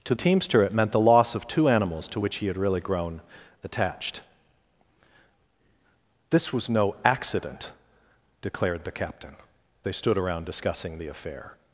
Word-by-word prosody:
To 125 - +1
teamster 180 - +4
it 100 0 0
meant 110 -1 +2
the 110 - +4
loss 115 +1 +7
of 120 - -6
two 155 +4 +3
animals 100 -10 +1
to 105 - -5
which 100 -1 -2
he 105 - -4
had 95 -1 -3
really 95 -2 0
grown 85 -3 -4 0.4
attached. - - -4 2.1
"This 165 -2 +3
was 120 -3 -2
no 105 -3 +2
accident," - - 0 0.7
declared 85 -3 -3
the - - -8
Captain, - - -9 0.5
they - - -5
stood 110 -3 0
around 90 -3 -3
discussing 80 0 -5
the 80 - -9
affair. - - -12
100 Hz, 150 wpm, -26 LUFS, 90-115 Hz, 2.1 s, loss